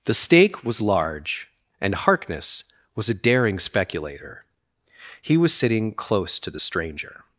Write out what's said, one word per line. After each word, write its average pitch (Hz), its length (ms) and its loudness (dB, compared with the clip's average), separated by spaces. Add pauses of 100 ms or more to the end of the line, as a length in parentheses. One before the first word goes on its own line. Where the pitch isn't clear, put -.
The 120 100 2
stake 190 480 4
was 113 180 -4
large, 80 680 -2 (300)
and 98 140 -2
Harkness - 680 -2 (320)
was 107 120 -2
a 117 60 0
daring 113 460 2
speculator. - 880 -4 (760)
He 156 160 2
was 165 160 4
sitting 110 400 0
close - 460 -2
to - 100 -8
the 73 120 -6
stranger. - 680 -6 (120)